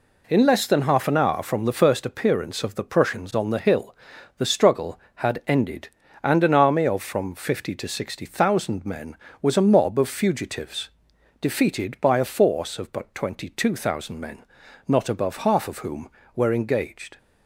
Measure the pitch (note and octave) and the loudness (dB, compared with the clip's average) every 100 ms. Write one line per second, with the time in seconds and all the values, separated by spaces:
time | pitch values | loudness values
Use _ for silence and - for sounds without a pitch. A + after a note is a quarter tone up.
0 | _ _ _ E3+ C#4 B3+ - D#3 C#3 C3+ | _ _ _ 4 6 4 4 2 4 2
1 | - D3+ A#2+ D#2 - A2 A2+ - D#3 B2 | 2 2 2 0 -4 -2 -2 4 4 4
2 | B2 - A3 A#2 D#2 - G#2+ - - F3 | -4 -2 0 0 -2 -6 -6 -6 -2 2
3 | D3+ G#2 F#2 A2+ G#2+ A2+ - D3+ - _ | 2 -2 -4 -2 -2 0 2 2 -2 _
4 | - - - _ B2+ - G3+ A#2 E2+ - | -20 -20 -20 _ -4 4 4 4 -8 -12
5 | _ - A#2+ A#2+ - C#3+ A#2 - - _ | _ -4 -4 -4 0 0 0 -6 -16 _
6 | _ - C#3+ D#3+ E3 D3 C#3 D#3 D3+ G2 | _ -6 0 2 4 6 4 4 0 -2
7 | - G2+ F#2+ F2+ - C3+ - F#2+ - - | -4 -6 -6 -8 -6 -6 -6 -8 -10 -8
8 | - - - - F3+ G#3 - G2 F#2 D#2+ | -10 -12 -14 0 2 2 -2 -6 -6 -8
9 | D#2+ - - - C#3 E3 G3 G3+ F2 A#2 | -10 -16 -20 -2 0 2 6 4 4 0
10 | C3 - G3+ C#3+ G2+ - D2+ - - _ | -2 0 -2 -2 -8 -10 -10 -12 -14 _
11 | _ _ _ _ C#3+ - B3 - G2 - | _ _ _ _ -6 0 0 0 -8 0
12 | C#3 B2+ C3 - F#3 E2 E2+ - F#2+ - | 2 2 0 4 2 2 -8 -10 -10 -10
13 | - - G2 - G2+ - A#3 F3 - D#2 | -12 -8 -8 -6 -12 -4 -2 -2 -4 -6
14 | - D#2+ D#2+ C#2+ _ _ - - - C3+ | -8 -12 -12 -16 _ _ -20 -14 0 0
15 | - G#2 F#2+ - A3 G#3 - E2+ F2+ D2+ | 0 -4 -4 -2 0 0 -2 -10 -10 -10
16 | - _ _ - A#2 A#2 A2 B2 F2 - | -14 _ _ -2 0 0 0 -2 -2 -12
17 | - - _ _ | -20 -20 _ _